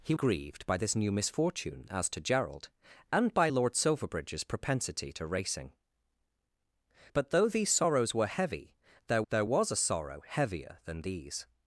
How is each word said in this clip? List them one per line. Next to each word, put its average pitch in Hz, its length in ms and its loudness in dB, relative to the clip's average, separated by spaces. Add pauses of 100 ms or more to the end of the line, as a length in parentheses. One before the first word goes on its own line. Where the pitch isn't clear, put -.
He 156 140 0
grieved 80 500 0
by 92 120 2
this 104 180 -2
new 104 160 2
misfortune 101 800 -2
as 92 200 -2
to 85 100 -8
Gerald, 80 480 -2 (420)
and 226 240 2
by 165 140 6
Lord 127 280 2
Silverbridge's 87 680 -2
propensity 87 680 -4
to 80 140 -8
racing. 82 460 -4 (1400)
But 139 180 0
though 196 180 4
these 214 220 0
sorrows 139 440 4
were 110 120 4
heavy, - 480 -4 (320)
there 113 220 2
there 110 160 2
was 113 260 2
a 104 60 0
sorrow 73 500 -2
heavier 95 580 -4
than 82 180 -6
these. 82 440 -8 (200)